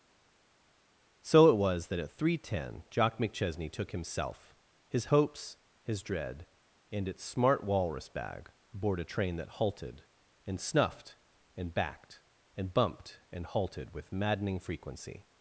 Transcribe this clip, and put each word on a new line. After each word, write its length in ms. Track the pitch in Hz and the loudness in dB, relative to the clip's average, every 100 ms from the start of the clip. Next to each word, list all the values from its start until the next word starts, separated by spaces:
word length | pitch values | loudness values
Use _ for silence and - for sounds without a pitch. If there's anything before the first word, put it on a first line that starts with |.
| _ _ _ _ _ _ _ _ _ _ _ _ | _ _ _ _ _ _ _ _ _ _ _ _
So 280 | - 156 160 | 6 10 10
it 80 | 110 | 8
was 320 | 98 90 - | 4 2 -2
that 100 | 90 | -4
at 120 | 76 | -4
three 280 | - 160 170 | -2 -2 0
ten 460 | - 98 65 55 - | -2 -4 -4 -10 -6
Jock 280 | - 110 - | 2 2 2
McChesney 520 | 113 - 95 80 80 | -4 0 -2 -2 -6
took 200 | - 101 | -6 -6
himself, 640 | 92 82 - 69 - - - _ _ _ | -6 -4 -4 -4 -6 -20 -20 _ _ _
his 180 | 127 - | -4 4
hopes, 500 | 147 147 - - - _ _ | 4 4 -4 -16 -16 _ _
his 200 | - 104 | -6 -6
dread, 440 | - 90 67 69 87 _ _ _ _ | -4 -4 -4 -8 -14 _ _ _ _
and 180 | 104 92 | -4 -4
its 140 | - | -6
smart 420 | - - 123 139 | -6 2 4 4
walrus 440 | 101 98 87 69 - | 2 2 2 -4 -6
bag 420 | - 53 50 - _ _ | -8 -8 -10 -16 _ _
aboard 260 | 101 104 90 | -4 -2 0
a 40 | |
train 320 | 82 - 95 85 | -2 -2 -2 -2
that 120 | 76 | -6
halted 560 | - 107 - 65 65 - _ _ _ - | -2 -2 -2 -12 -12 -20 _ _ _ -8
and 140 | 92 | -6
snuffed 560 | - 147 110 - - - _ _ _ - | 2 2 2 -2 -20 -20 _ _ _ -8
and 180 | 90 | -4
backed, 480 | 85 80 - - - _ _ _ | -2 -2 -6 -20 -20 _ _ _
and 180 | - 95 | -8 0
bumped 460 | 107 104 - - - _ | 2 2 -2 -18 -20 _
and 140 | 90 | -10
halted 480 | 85 110 95 - 62 | -4 -2 -2 -6 -10
with 200 | - - | -12 -8
maddening 460 | 95 104 101 101 92 | -4 0 0 0 -4
frequency. 680 | - 85 73 64 - - - _ | -4 -8 -8 -12 -12 -14 -18 _